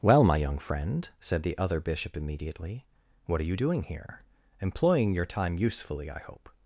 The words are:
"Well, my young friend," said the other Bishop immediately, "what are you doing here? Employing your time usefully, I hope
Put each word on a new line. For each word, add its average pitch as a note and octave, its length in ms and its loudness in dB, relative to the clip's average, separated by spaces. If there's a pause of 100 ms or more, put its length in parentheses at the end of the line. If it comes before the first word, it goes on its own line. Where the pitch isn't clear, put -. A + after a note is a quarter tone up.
"Well, B2+ 200 8
my D#2+ 140 8
young C#2+ 200 0
friend," E2 500 -4 (120)
said D#2+ 240 -2
the E2+ 140 -2
other F2 220 0
Bishop D#2 380 -4
immediately, D#2 680 -8 (420)
"what E2+ 120 0
are D#2 60 0
you F2 100 0
doing B2 300 0
here? - 380 -12 (400)
Employing A2+ 520 2
your F2 120 0
time F2 320 -2
usefully, D#2 520 -4
I D2 100 -10
hope - 340 -16 (140)